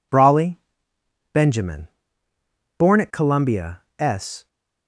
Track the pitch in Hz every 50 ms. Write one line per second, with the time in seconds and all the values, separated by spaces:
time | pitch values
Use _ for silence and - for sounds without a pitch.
0 | _ _ - 135 135 139 143 156 165 180 175 _ _ _ _ _ _ _ _ _
1 | _ _ _ _ _ _ _ 147 151 151 117 113 98 87 78 76 80 - _ _
2 | _ _ _ _ _ _ _ _ _ _ _ _ _ _ _ _ 170 180 202 214
3 | 190 - - - 156 143 143 143 143 127 110 95 85 85 87 - _ _ _ -
4 | 151 143 104 92 - - - - _ _ _ _ _ _ _ _ _